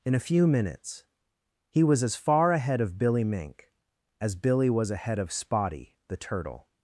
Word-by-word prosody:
In 130 0 +1
a - - +2
few 170 +6 +3
minutes 115 - -2 0.7
he 160 +1 +4
was 145 -5 +4
as 115 -3 -1
far 160 +3 +4
ahead 135 -5 -1
of 95 -5 -3
Billy 120 0 +2
Mink 95 -9 -7 0.4
as 105 -2 -3
Billy 130 +7 +2
was 115 -2 0
ahead 105 +2 -4
of 95 -4 -5
Spotty - - -4
the - - -7
Turtle. - - -9
120 Hz, 175 wpm, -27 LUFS, 105-145 Hz, 0.7 s, he